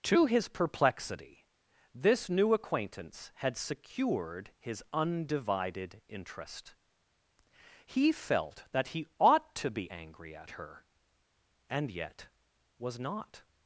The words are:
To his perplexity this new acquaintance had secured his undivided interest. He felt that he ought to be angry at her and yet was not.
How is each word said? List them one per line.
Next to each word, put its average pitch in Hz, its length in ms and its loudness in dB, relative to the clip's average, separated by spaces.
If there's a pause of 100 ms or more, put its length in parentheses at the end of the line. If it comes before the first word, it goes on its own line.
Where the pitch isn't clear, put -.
To 339 220 6
his 233 220 2
perplexity - 1000 0 (460)
this 196 360 2
new 196 240 4
acquaintance 104 840 -4
had 131 220 -2
secured 104 1000 -4
his 113 260 -8 (100)
undivided 107 1120 -2
interest. - 680 -12 (1080)
He 285 260 4
felt - 600 -2
that 131 180 0
he 160 180 -6 (120)
ought - 360 6
to 135 160 -4
be 98 200 -6
angry 80 460 -14
at 78 160 -14
her 78 340 -14 (840)
and 139 220 -2
yet 82 380 -10 (500)
was 120 200 -6
not. 160 440 -8 (220)